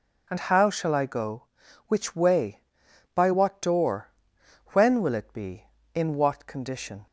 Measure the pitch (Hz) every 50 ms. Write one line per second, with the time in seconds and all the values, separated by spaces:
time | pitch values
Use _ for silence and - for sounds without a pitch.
0 | _ _ _ _ _ _ 180 180 - - 185 185 208 208 - - - 165 151 143
1 | 139 131 - 120 110 107 107 120 _ _ _ _ _ - - _ _ _ 220 208
2 | - - - 165 170 180 185 165 120 101 101 _ _ _ _ _ _ _ _ _
3 | _ _ _ 180 180 190 185 185 196 190 - _ - 175 175 175 165 127 98 104
4 | - _ _ _ _ _ _ _ _ _ - _ _ - - 196 214 247 254 240
5 | 196 143 117 107 - _ _ 113 104 95 90 104 _ _ _ _ _ _ _ 170
6 | 165 160 147 143 147 143 139 - - - - 139 123 123 131 - - - 107 98
7 | 104 _